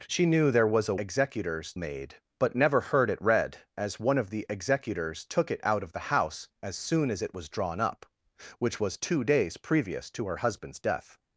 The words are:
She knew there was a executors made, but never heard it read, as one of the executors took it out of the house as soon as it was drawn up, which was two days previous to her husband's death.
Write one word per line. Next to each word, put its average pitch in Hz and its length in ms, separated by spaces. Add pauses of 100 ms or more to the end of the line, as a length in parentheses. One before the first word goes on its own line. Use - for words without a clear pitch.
She - 180
knew 160 240
there 117 160
was 107 240
a 101 80
executors 101 760
made, 73 420 (240)
but 123 160
never 135 240
heard 123 300
it 98 120
read, 92 360 (180)
as 101 240
one 131 180
of 107 120
the 107 200
executors 95 760
took - 260
it 107 100
out 104 220
of 87 80
the - 160
house 104 400 (160)
as 98 140
soon 156 340
as 98 100
it 110 120
was 87 160
drawn 90 320
up, - 240 (520)
which 120 220
was 101 160
two 147 300
days 113 320
previous 98 540
to - 160
her 85 100
husband's 95 420
death. - 380 (180)